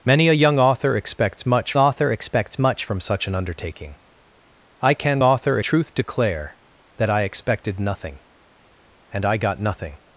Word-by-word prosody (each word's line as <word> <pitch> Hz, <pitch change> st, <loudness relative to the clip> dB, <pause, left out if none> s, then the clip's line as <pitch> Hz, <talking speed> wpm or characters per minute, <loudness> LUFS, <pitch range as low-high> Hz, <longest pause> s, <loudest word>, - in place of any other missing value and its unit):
Many 145 Hz, +6 st, +5 dB
a -, -, +7 dB
young 150 Hz, -1 st, +4 dB
author 130 Hz, 0 st, +3 dB
expects 105 Hz, +1 st, -1 dB
much 125 Hz, -2 st, +1 dB
author 140 Hz, -1 st, +3 dB
expects 115 Hz, -, -2 dB
much 130 Hz, -1 st, +1 dB
from 100 Hz, -4 st, -6 dB
such 100 Hz, +1 st, -1 dB
an 95 Hz, -, -4 dB
undertaking. 85 Hz, -5 st, -8 dB, 0.8 s
I 130 Hz, +2 st, +5 dB
can 145 Hz, -1 st, -1 dB
author 130 Hz, +1 st, +3 dB
truth 160 Hz, -1 st, 0 dB
declare 100 Hz, -, -3 dB, 0.4 s
that 110 Hz, -1 st, 0 dB
I 105 Hz, 0 st, +1 dB
expected 105 Hz, 0 st, -2 dB
nothing. 95 Hz, -8 st, -6 dB, 0.9 s
And 100 Hz, +1 st, -5 dB
I 105 Hz, +2 st, +1 dB
got 100 Hz, -1 st, -3 dB
nothing. 90 Hz, -8 st, -6 dB
115 Hz, 155 wpm, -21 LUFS, 100-135 Hz, 0.9 s, a